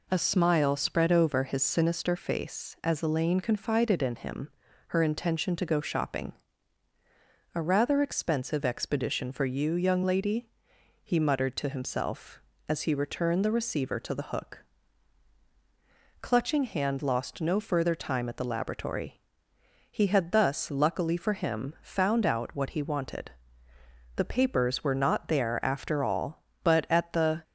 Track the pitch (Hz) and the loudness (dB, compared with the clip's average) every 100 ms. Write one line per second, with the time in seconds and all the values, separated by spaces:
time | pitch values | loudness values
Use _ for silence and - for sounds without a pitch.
0 | _ 185 - 185 175 165 143 143 - - | _ -2 2 4 4 6 4 2 0 2
1 | 165 175 160 131 135 135 - - 165 170 | 4 6 6 2 0 -2 0 2 2 0
2 | - 175 - - - - - - 165 156 | -2 -2 -2 -4 -4 -10 -16 -6 -4 -2
3 | 160 156 165 185 - 214 - 220 233 165 | 0 0 2 0 0 -2 0 0 2 2
4 | 131 117 - - 139 _ _ _ _ 170 | 0 -2 -8 -8 -10 _ _ _ _ 2
5 | 160 151 180 160 - 175 156 151 - 131 | 2 0 -2 -2 -2 -2 0 -2 0 -4
6 | - - 65 - _ _ _ _ _ _ | -2 -4 -6 -12 _ _ _ _ _ _
7 | _ _ _ _ _ 175 160 196 240 285 | _ _ _ _ _ -6 2 2 4 2
8 | 285 - - 139 - 151 135 - - 139 | 0 -2 -2 -2 0 -2 -2 -2 -4 -2
9 | 120 - 127 - 135 131 151 175 180 180 | -2 -4 -6 -2 -2 0 0 0 2 2
10 | 185 190 196 220 - _ _ _ _ _ | 2 0 0 -4 -6 _ _ _ _ _
11 | _ 165 151 139 131 - 135 131 127 - | _ 2 2 2 0 -2 -6 -4 -4 -4
12 | 80 117 - - _ _ - 151 - 139 | -4 -6 -12 -20 _ _ -4 -2 0 -2
13 | 143 - 170 175 208 226 220 151 131 110 | -2 -2 0 2 0 0 -2 -4 -2 -4
14 | - 139 - 117 - - _ _ _ _ | -4 -6 -4 -6 -8 -20 _ _ _ _
15 | _ _ _ _ _ _ _ _ _ _ | _ _ _ _ _ _ _ _ _ _
16 | _ _ - 220 - 294 262 165 139 139 | _ _ 2 2 2 -2 0 0 0 0
17 | 143 127 - - 160 196 - 170 170 165 | 0 0 -2 -4 0 0 2 2 2 0
18 | - 127 120 - 123 113 - - - 104 | -2 -2 -2 -4 -4 -2 -4 -6 -4 -4
19 | - - _ _ _ _ _ _ _ - | -6 -12 _ _ _ _ _ _ _ 0
20 | 202 196 170 214 160 - - 165 156 - | 2 2 2 2 2 0 -4 2 2 2
21 | 165 175 - 196 131 110 131 - - - | -2 0 -2 -2 -2 -2 -6 -10 -6 0
22 | 190 233 196 117 117 143 135 156 147 147 | 2 2 2 0 -4 -4 -4 -2 -2 -4
23 | 131 - - - - - - - - - | -4 -8 -10 -16 -20 -20 -20 -20 -20 -20
24 | - - 180 240 262 135 123 123 143 135 | -8 -4 -2 2 2 2 0 0 -2 0
25 | 135 202 - 151 117 117 - 139 - 147 | 0 0 0 0 0 0 -2 -4 -2 -2
26 | 120 92 117 - _ _ 175 160 - 170 | 0 0 -2 -8 _ _ 2 2 2 0
27 | - 170 160 160 - | 0 0 0 0 -6